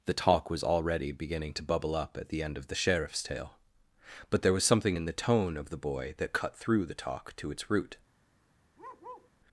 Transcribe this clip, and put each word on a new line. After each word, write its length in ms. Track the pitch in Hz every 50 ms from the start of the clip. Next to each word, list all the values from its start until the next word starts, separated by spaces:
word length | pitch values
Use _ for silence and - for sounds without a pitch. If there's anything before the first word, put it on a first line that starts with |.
| _
The 80 | - 87
talk 360 | - - 92 87 85 - -
was 140 | 85 76 -
already 480 | - 85 82 82 82 82 78 69 71
beginning 420 | 69 67 82 71 82 80 78 76 71
to 100 | - 76
bubble 320 | 71 82 82 76 78 80
up 220 | 78 71 - _
at 120 | - - -
the 120 | 80 78
end 160 | 80 76 73
of 100 | 71 67
the 80 | - 95
sheriff's 480 | - - 95 90 82 76 71 - -
tale. 340 | - - 78 64 67 - - _ _ _ _ _ _ _ _ _ - - - - - _
But 120 | - 101 -
there 100 | 95 92
was 100 | 95 -
something 340 | - 120 107 - 107 90
in 100 | 82 82
the 80 | 85 82
tone 440 | - - - 120 110 95 87 78
of 120 | 73 73 -
the 80 | -
boy 360 | 73 - 73 69 65 64 69 -
that 160 | - 82 - -
cut 220 | - - - -
through 300 | - - - 113 107 90
the 100 | 73 -
talk 400 | - - 65 65 - - - -
to 140 | - - 78
its 180 | 71 - - -
root. 260 | 104 98 - - - - _ _ _ _ _ _ _ _ _ _ _ _ _ _ _ _ 370 523 508 _ 330 466 508 392 _ _ _ _ _ _